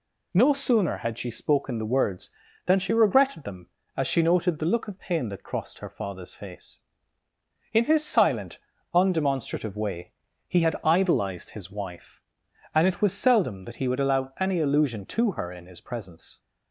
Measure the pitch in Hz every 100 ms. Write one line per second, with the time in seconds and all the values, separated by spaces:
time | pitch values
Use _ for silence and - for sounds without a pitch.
0 | _ _ _ 175 285 277 - 226 165 98
1 | 120 113 123 - - 143 - 117 110 131
2 | 113 92 - _ _ _ - 190 - 226
3 | 214 269 269 160 135 92 87 _ _ -
4 | 135 - 165 175 175 151 156 226 - 185
5 | - 170 117 95 - 120 - - 98 _
6 | 101 92 90 - 98 87 - - _ _
7 | _ _ _ _ _ _ _ 226 240 311
8 | - - 180 120 92 - _ _ _ 175
9 | 190 165 147 135 - 113 107 101 107 85
10 | - _ _ _ _ 175 165 - - 175
11 | 190 135 98 90 - 107 90 104 95 87
12 | - - _ _ _ _ - 156 180 185
13 | 202 - 254 240 139 95 95 - 127 127
14 | 139 135 131 - 190 185 147 147 143 110
15 | 95 - 233 - 90 90 87 92 - 117
16 | 98 82 - - _ _ _